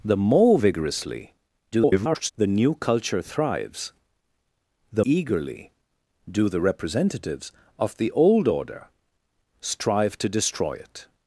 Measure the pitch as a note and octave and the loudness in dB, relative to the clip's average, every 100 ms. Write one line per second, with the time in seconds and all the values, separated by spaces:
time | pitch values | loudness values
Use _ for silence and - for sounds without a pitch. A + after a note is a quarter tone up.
0 | G#2 G2+ G2+ D3+ A#3+ F#3 G2+ E2 D#2 - | 0 2 4 6 6 6 4 2 -4 -6
1 | - A#1 - _ _ _ _ A2 A2+ F#2+ | -8 -10 -14 _ _ _ _ 2 4 2
2 | A2+ D#3+ - - G2+ G2+ B2+ D#3 - A#2 | 0 -2 -4 -2 0 2 0 0 -2 -2
3 | - F#2+ - - D3+ E2+ G#1 - - _ | -2 -6 -4 -4 -4 -4 -8 -12 -14 _
4 | _ _ _ _ _ _ _ _ _ G#2+ | _ _ _ _ _ _ _ _ _ -2
5 | G#2+ E3 D3 F2+ C#2 A1+ - _ _ _ | 0 0 0 -4 -6 -12 -18 _ _ _
6 | _ _ - F#2+ G#2 F2 F#2 F#2 E2 G#2 | _ _ -6 -2 0 0 -2 -2 -4 -2
7 | F#3+ - E2 C#2+ - _ _ - G#2+ - | -2 -2 -8 -10 -12 _ _ -6 -6 -2
8 | A2+ B2+ F3 A3+ C#3 D2 B1 - - _ | -2 4 4 4 2 -2 -4 -14 -18 _
9 | _ _ _ _ _ _ - - - G#2 | _ _ _ _ _ _ -12 -4 0 2
10 | G#2 - G#2+ G#2+ - - E2 B1+ - - | 0 0 -2 -2 -4 -2 -4 -4 -14 -20
11 | - _ | -20 _